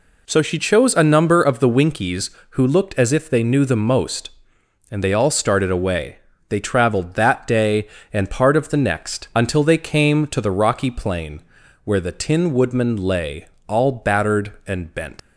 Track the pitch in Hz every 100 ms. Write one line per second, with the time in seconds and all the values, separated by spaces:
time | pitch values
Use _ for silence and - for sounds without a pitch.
0 | _ _ - 160 147 160 - 214 254 208
1 | 156 151 165 175 143 120 127 120 156 -
2 | 90 90 - - _ - 131 165 196 -
3 | 120 151 - 123 117 135 135 117 110 127
4 | 82 - - - _ _ _ _ _ 101
5 | 95 101 143 - - 98 95 92 92 87
6 | 71 - _ _ _ 104 - 127 117 101
7 | 87 92 113 131 - 113 107 107 104 -
8 | - 104 95 - 131 151 - 147 117 80
9 | - - - - 120 151 147 165 - 151
10 | 147 151 147 - 107 95 107 120 131 -
11 | 110 87 78 76 _ _ _ _ - 101
12 | 87 - - 160 175 127 127 123 120 110
13 | 92 92 76 71 - _ - 107 135 120
14 | 107 101 107 104 101 - - 92 80 -
15 | 76 - _